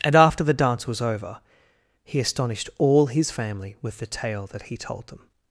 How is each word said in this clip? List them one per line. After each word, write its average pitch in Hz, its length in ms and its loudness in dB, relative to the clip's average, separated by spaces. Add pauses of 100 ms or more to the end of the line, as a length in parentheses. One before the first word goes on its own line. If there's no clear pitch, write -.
And 147 120 2
after 160 280 6
the 151 100 2
dance 127 340 0
was 113 120 -6
over 107 420 -6 (600)
he - 160 -4
astonished 120 500 -4 (100)
all 143 260 6
his 147 240 0
family 101 540 -8
with 110 160 -8
the 110 80 -8
tale 104 400 -6
that - 160 -12
he - 140 -10
told - 300 -10
them. - 220 -20 (200)